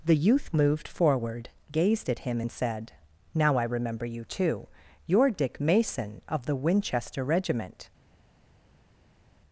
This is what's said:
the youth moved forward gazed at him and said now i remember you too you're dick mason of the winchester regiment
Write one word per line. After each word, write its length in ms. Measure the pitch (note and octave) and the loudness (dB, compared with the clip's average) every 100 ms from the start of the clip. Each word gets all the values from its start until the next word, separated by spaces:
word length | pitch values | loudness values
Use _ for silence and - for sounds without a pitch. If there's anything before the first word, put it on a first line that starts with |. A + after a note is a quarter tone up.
the 140 | D#3+ D#3 | 2 4
youth 320 | E3+ C#4 - | 4 2 2
moved 360 | D3+ D3 D3+ - | 2 2 2 -6
forward 600 | - E3 C3+ A#2 A#2 A#2 _ _ | 0 2 2 -2 -6 -12 _ _
gazed 380 | D3 F#3 A3 - | 0 2 2 -2
at 160 | A#2+ | -4
him 160 | B2 A#2+ | -2 -2
and 140 | A2+ | -4
said 400 | - A#2+ A2 A2+ - - _ _ | -4 -4 -4 -10 -18 -20 _ _
now 240 | D#3+ D3+ C3 | 0 2 2
i 60 | |
remember 420 | A#2 A#2+ A#2+ A2+ A#2+ | 0 -2 -2 -4 -6
you 200 | A#2 | -8
too 440 | A2+ - F3+ G#2+ - - - - - | -8 -2 0 0 -8 -20 -20 -20 0
you're 240 | F#3+ C#4 | 4 4
dick 280 | G#3 C3+ - | 2 -4 0
mason 640 | D3 G3+ A3+ - G#2 G2+ - | 2 2 2 -4 -8 -10 -6
of 180 | D3+ B2 | -4 -2
the 100 | C3+ | -2
winchester 680 | C#3+ G3+ - B2 - - | 2 2 0 -4 -4 -6
regiment 640 | C3 E3+ F#3 B2 F#2 - - _ _ _ _ _ _ _ _ _ _ _ _ _ _ _ _ | 0 0 0 -2 -4 -12 -20 _ _ _ _ _ _ _ _ _ _ _ _ _ _ _ _